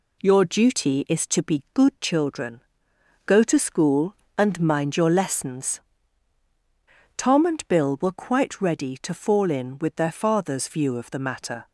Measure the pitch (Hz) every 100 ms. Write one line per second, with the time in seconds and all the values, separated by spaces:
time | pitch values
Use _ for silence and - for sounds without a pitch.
0 | _ _ 190 196 180 - 240 - 143 135
1 | - 160 - - - 151 _ - 269 _
2 | - 165 143 - 120 117 _ _ _ _
3 | _ _ - 143 226 302 - - 151 139
4 | 170 _ _ - 208 165 160 147 143 156
5 | 165 180 185 - 139 127 - - _ _
6 | _ _ _ _ _ _ _ _ _ _
7 | _ - 247 285 349 320 - 175 139 139
8 | 185 - - 247 269 - 185 156 135 131
9 | - 170 - 208 190 139 127 135 156 -
10 | 160 - 220 220 180 131 - 160 139 120
11 | 117 135 135 123 - 117 -